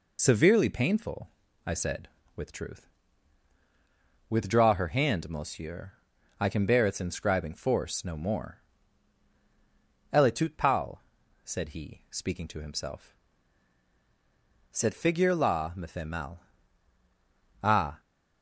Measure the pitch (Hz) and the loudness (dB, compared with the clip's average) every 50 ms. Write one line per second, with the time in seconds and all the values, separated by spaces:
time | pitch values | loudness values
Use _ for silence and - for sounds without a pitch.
0 | _ _ _ - - - 120 104 131 185 233 220 156 101 - - 120 160 208 220 | _ _ _ 2 4 4 6 6 6 6 6 6 4 2 0 0 0 0 0 0
1 | - - - - - - _ _ _ _ _ _ _ 85 90 - - 76 69 - | -2 -6 -10 -10 -14 -18 _ _ _ _ _ _ _ -4 -4 -2 -2 -4 -4 -4
2 | 82 - _ _ _ _ _ - 78 - - - 80 - - - _ _ _ _ | -8 -16 _ _ _ _ _ -10 -10 -10 -8 -10 -10 -10 -10 -16 _ _ _ _
3 | _ _ _ _ _ _ _ _ _ _ _ _ _ _ _ _ _ _ _ _ | _ _ _ _ _ _ _ _ _ _ _ _ _ _ _ _ _ _ _ _
4 | _ _ _ _ _ _ 110 113 107 95 107 117 113 110 104 90 92 82 - 127 | _ _ _ _ _ _ -2 -2 0 2 4 6 6 6 6 4 0 -2 0 0
5 | 147 147 110 85 - 80 82 76 76 - - - 80 78 87 90 85 92 _ _ | 0 0 0 -2 -4 -6 -8 -8 -8 -8 -10 -10 -10 -10 -10 -10 -14 -16 _ _
6 | _ _ _ _ _ _ _ _ 104 95 - 107 101 92 120 123 113 98 - - | _ _ _ _ _ _ _ _ -2 0 0 0 2 4 4 4 4 2 0 -2
7 | 92 87 - - - 104 95 90 82 78 - - - 131 123 95 69 - - - | -6 -6 -6 -2 0 0 0 0 -2 -4 -10 -4 -2 0 0 0 -2 -4 -8 -8
8 | - 90 82 76 78 98 107 82 65 - - _ _ _ _ _ _ _ _ _ | -8 -6 -6 -4 -2 -2 -2 -2 -4 -10 -16 _ _ _ _ _ _ _ _ _
9 | _ _ _ _ _ _ _ _ _ _ _ _ _ _ _ _ _ _ _ _ | _ _ _ _ _ _ _ _ _ _ _ _ _ _ _ _ _ _ _ _
10 | _ _ - 147 143 120 - - 160 156 - - - 139 127 95 69 - - - | _ _ 4 6 6 6 4 2 -4 -4 -2 0 2 2 2 2 -2 -4 -10 -18
11 | _ _ _ _ _ _ _ _ _ - - 95 82 76 - 82 73 - - - | _ _ _ _ _ _ _ _ _ -8 -6 -6 -6 -4 -6 -10 -10 -10 -14 -20
12 | _ _ - - - 92 87 - 82 76 - 78 73 76 73 - - 71 - - | _ _ -14 -6 -6 -6 -6 -6 -8 -10 -8 -10 -10 -8 -8 -8 -8 -8 -10 -12
13 | - - _ _ _ _ _ _ _ _ _ _ _ _ _ _ _ _ _ _ | -16 -20 _ _ _ _ _ _ _ _ _ _ _ _ _ _ _ _ _ _
14 | _ _ _ _ _ _ _ _ _ _ _ _ _ _ - - - 110 - - | _ _ _ _ _ _ _ _ _ _ _ _ _ _ -6 -2 -2 -2 -2 0
15 | - 165 170 165 185 180 180 165 139 110 87 80 78 82 87 95 87 82 - 90 | 0 0 2 4 2 2 2 2 2 2 2 0 -2 -4 -6 -8 -10 -8 -8 -8
16 | 80 78 82 85 73 71 87 90 _ _ _ _ _ _ _ _ _ _ _ _ | -6 -6 -6 -6 -6 -8 -12 -16 _ _ _ _ _ _ _ _ _ _ _ _
17 | _ _ _ _ _ _ _ _ _ _ _ _ - 104 107 101 82 73 73 - | _ _ _ _ _ _ _ _ _ _ _ _ 0 2 2 2 2 -2 -6 -14
18 | _ _ _ _ _ _ _ _ | _ _ _ _ _ _ _ _